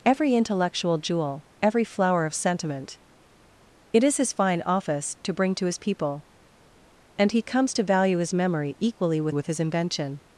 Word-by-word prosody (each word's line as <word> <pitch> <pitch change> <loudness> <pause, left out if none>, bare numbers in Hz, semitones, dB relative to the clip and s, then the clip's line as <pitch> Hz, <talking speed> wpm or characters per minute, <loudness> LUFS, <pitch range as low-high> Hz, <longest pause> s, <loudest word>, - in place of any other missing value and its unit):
Every 265 +2 +4
intellectual 185 -6 +1
jewel, 155 -3 -3 0.2
every 215 +3 +3
flower 185 -5 +1
of 155 - -5
sentiment, 165 -8 -3 1.0
it 225 +2 +6
is 285 0 +4
his 270 -4 +1
fine 185 -5 +1
office 160 -6 -1
to 195 - -3
bring 190 +1 +1
to 185 -1 -1
his 175 0 -2
people; 150 -8 -4 0.9
and 205 0 +5
he 230 -1 +2
comes 260 +2 0
to 235 - +1
value 190 -2 +3
his 175 +1 -2
memory 165 -6 0
equally 185 -8 0
with 155 -1 -2
with 145 -1 -3
his 165 -1 -4
invention. 160 -4 -2
180 Hz, 170 wpm, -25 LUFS, 160-205 Hz, 1.0 s, it